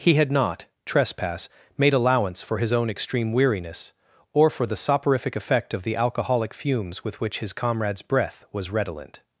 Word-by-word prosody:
He 170 -3 +6
had 150 -2 +4
not, 140 -2 0 0.2
trespass, - - +1 0.3
made 140 0 +5
allowance 120 -8 +3
for 110 - -3
his 115 +1 0
own 120 -1 +2
extreme 110 +2 -2
weariness 110 -10 0 0.4
or 155 +2 +7
for 130 - -2
the - - -4
soporific 140 -3 +2
effect - - 0
of 95 - -7
the 110 +2 -2
alcoholic 120 -1 0
fumes 110 -10 -3
with 110 -2 -7
which 110 -2 -2
his 105 -3 -1
comrade's 110 -5 -2
breath 135 +1 -1
was 95 -2 -5
redolent. 100 -8 -5
115 Hz, 170 wpm, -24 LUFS, 105-135 Hz, 0.4 s, or